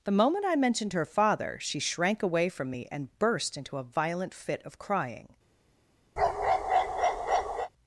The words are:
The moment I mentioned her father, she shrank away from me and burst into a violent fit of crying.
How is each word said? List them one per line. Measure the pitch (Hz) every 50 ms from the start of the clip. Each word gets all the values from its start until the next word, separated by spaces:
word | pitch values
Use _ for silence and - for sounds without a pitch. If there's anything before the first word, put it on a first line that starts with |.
| _
The | -
moment | 202 196 220 277 339 415 403
I | 381 330
mentioned | 285 262 247 226 - 220 202 180
her | 180 151
father, | - - 208 214 214 185 - - - - -
she | - - - 151
shrank | - - - - 175 185 220 - -
away | 185 165 165 170 185
from | - - 139 131
me | 127 123 117 -
and | - 147 139 123 _ _
burst | 202 226 233 147 - - -
into | 147 131 - -
a | 139 127
violent | 123 - 165 156 165 170 180 185 - -
fit | - - - 151 - -
of | - - _
crying. | - - 202 185 143 123 107 - - - - _ _ _ _ _ _ _ _ _ _ _ _ _ _ _ _ - 740 - - 403 - - 762 762 - - 762 - - - - - - - - - - - - - - - - - 427 - _ _ _